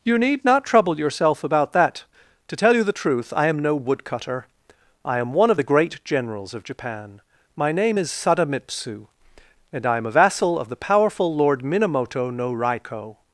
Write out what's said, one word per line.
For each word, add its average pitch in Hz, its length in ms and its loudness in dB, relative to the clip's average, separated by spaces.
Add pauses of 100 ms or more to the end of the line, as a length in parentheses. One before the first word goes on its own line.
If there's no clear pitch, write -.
"You 233 140 2
need 269 260 0
not 262 220 2
trouble 180 320 4
yourself 151 460 0
about 151 300 0
that. 165 320 2 (420)
To - 80 -10
tell 226 200 4
you 233 80 2
the 202 80 0
truth 127 440 -2
I 151 120 2
am 160 100 0
no 147 160 0
woodcutter! 127 720 -4 (580)
I 127 140 -2
am 123 160 -4
one 214 160 4
of 196 80 2
the 147 80 -2
great 147 400 2
generals 113 500 -4
of 107 80 -10
Japan. 107 580 -12 (360)
My 151 160 -2
name 208 280 0
is 175 140 -2
Sadamitsu, 139 960 -2 (640)
and 127 160 -6
I 117 100 2
am 113 80 -4
a 113 60 -4
vassal 170 480 2
of 113 100 -6
the 120 60 -10
powerful 202 580 0
Lord 143 300 2
Minamoto 139 680 -2
no 123 220 -4
Raiko. 117 680 -6 (160)